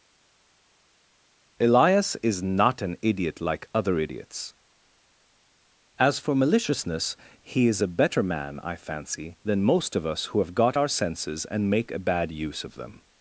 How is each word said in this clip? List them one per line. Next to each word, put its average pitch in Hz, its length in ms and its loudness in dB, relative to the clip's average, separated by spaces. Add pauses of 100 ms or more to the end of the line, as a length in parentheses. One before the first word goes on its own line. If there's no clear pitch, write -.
(1600)
Elias 143 600 6
is 98 220 0
not 98 380 2
an 87 200 -4
idiot 92 380 0
like 82 340 -4
other 98 240 2
idiots. 76 580 -6 (1400)
As 139 220 4
for 143 160 -2
maliciousness, 135 800 0 (260)
he 123 280 2
is 104 120 0
a 98 60 2
better 117 360 0
man, 73 380 -4
I 85 140 -6
fancy, 78 680 -10
than 101 180 0
most 160 320 2
of 85 100 0
us 80 220 -4
who 110 120 0
have 87 140 -2
got 117 240 2
our 143 140 2
senses 80 560 -4
and 104 240 -2
make 110 240 0
a 67 60 -6
bad 87 340 -2
use 78 320 -6
of 64 120 -14
them. 62 260 -14 (180)